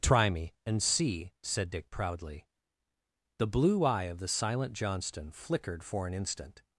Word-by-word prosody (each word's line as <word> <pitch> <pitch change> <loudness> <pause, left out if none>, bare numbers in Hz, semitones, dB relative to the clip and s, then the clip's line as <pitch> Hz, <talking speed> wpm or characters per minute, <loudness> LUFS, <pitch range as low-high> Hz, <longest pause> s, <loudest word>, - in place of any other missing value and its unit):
"Try 115 -6 +7
me, 80 -1 -5
and 110 -1 0
see," 95 - +3
said 100 -6 -1
Dick - - -8
proudly. 85 -4 -6 0.9
The 110 - +2
blue 165 - +5
eye 115 - +3
of 85 -1 -7
the 95 0 -7
silent 120 +6 0
Johnston 95 -6 -4
flickered 90 - -4
for 95 -3 -4
an 90 - -6
instant. 95 0 -5
100 Hz, 160 wpm, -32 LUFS, 85-115 Hz, 0.9 s, Try